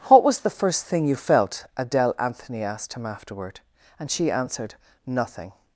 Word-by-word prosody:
"What 265 -1 +11
was 285 -3 +4
the 215 - 0
first 190 -5 0
thing 165 -4 0
you 140 - +2
felt?" 125 - +2
Adele 130 -1 +1
Anthony 120 -2 -5
asked 105 +1 -6
him 120 -2 -10
afterward: 100 -3 -10 0.4
and 150 - -9
she 160 +1 +1
answered: 125 -4 -4 0.3
"Nothing." 125 -2 -5
125 Hz, 165 wpm, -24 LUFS, 115-155 Hz, 0.4 s, What